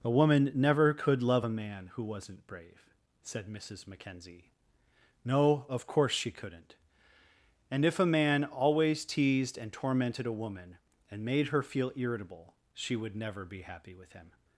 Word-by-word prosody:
"A 115 - -3
woman 140 +2 +5
never 150 +3 +5
could 140 -4 +1
love 125 -1 +3
a 120 - -3
man 105 -4 -8
who 120 - -9
wasn't 100 -3 -11
brave," 85 0 -19 0.3
said - - -9
Missus 105 -2 -13
Mackenzie. 90 -2 -17 0.7
"No, 145 +2 +3
of 125 -2 -5
course 145 -7 +2
she - - 0
couldn't." 85 -1 -16 0.9
"And 140 +4 +1
if 170 +2 +2
a 180 -3 +4
man 145 -2 +4
always 155 +3 +1
teased 135 -3 +1
and 110 -3 -11
tormented 130 -1 -2
a 115 - -2
woman, 95 -5 -10 0.3
and 105 +1 -10
made 140 +4 0
her 145 -2 +2
feel 130 -1 -3
irritable, 100 -9 -7 0.2
she 125 - -4
would 110 -2 -8
never 105 -3 -8
be 95 0 -14
happy 90 0 -16
with 90 0 -23
him." 85 -3 -21
120 Hz, 165 wpm, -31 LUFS, 100-140 Hz, 0.9 s, woman